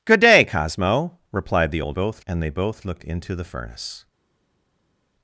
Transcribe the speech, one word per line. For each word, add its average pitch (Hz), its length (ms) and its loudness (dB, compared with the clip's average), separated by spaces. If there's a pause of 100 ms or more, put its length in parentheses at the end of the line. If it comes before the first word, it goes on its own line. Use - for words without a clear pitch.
"'Good 220 140 6
day, 214 240 8
Cosmo,' 95 760 -2 (120)
replied 87 400 0
the 80 100 -4
old 73 180 -6
both. 95 360 -6
And 85 140 -4
they 80 100 -4
both 95 340 -6
looked 90 180 -10
into 87 320 -8
the 87 80 -10
furnace. - 640 -14 (1200)